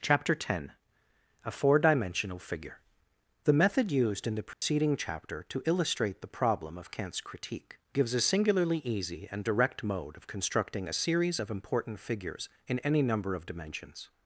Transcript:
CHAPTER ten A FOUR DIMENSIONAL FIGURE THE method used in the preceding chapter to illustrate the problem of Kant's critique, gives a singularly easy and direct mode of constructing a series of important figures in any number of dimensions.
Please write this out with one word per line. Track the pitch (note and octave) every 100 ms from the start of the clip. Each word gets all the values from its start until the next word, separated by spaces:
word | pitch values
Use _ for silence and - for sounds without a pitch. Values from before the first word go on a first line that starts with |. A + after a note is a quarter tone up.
CHAPTER | - D3 -
ten | D#3 - F2+ C#2+ - _ _ _ _ _ _
A | A#2
FOUR | - C#3 D3
DIMENSIONAL | D#3 D3 F#2 - G2 F2+
FIGURE | - E2 D2 - _ _ _ _ _ _
THE | -
method | D3 G3 - G#3+
used | C#3 A#2 G2
in | A#2
the | G#2+
preceding | - - - D3+ D3+
chapter | C#3 - D#2+ - D#2+ -
to | C3 D#3
illustrate | F#3 D#3+ - A2 F#2
the | -
problem | - B2 G2 D#2 E2+
of | F2
Kant's | - F#2+ -
critique, | - - - A2 _ - _
gives | C3+ A#2+
a | B2
singularly | - G3 G#3+ F#3+ E3+ E3
easy | B2 G#2+ F#2 D#2+ G2
and | G2+
direct | G#2 G#2+ B2+ -
mode | G#2+ G2 D2 -
of |
constructing | - G2+ - - G2 G#2 F2+
a |
series | - - E3+ F3 E3
of | G#2
important | G2+ - B2 - G#2+
figures | - A2 F2+ - - _ -
in | B2+
any | C#3+ D3+
number | C3 A2 G2
of | F#2 E2+
dimensions. | E2+ D#2 - C#2+ - - _